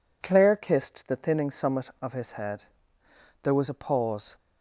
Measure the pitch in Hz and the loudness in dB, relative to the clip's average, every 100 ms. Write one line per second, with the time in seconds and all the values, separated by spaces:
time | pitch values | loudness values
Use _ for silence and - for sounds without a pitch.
0 | _ _ - 190 202 208 - 147 - - | _ _ 2 6 6 4 2 0 0 -10
1 | - 131 - 156 143 - 139 135 123 - | -6 -4 0 0 -2 -2 -2 -2 -6 -12
2 | 131 131 117 - 104 104 - _ _ _ | -10 -8 -10 -8 -8 -8 -12 _ _ _
3 | _ - - _ 143 139 139 135 - 135 | _ -20 -20 _ 0 2 0 -6 -2 -2
4 | 113 104 - - _ _ | 0 -4 -10 -18 _ _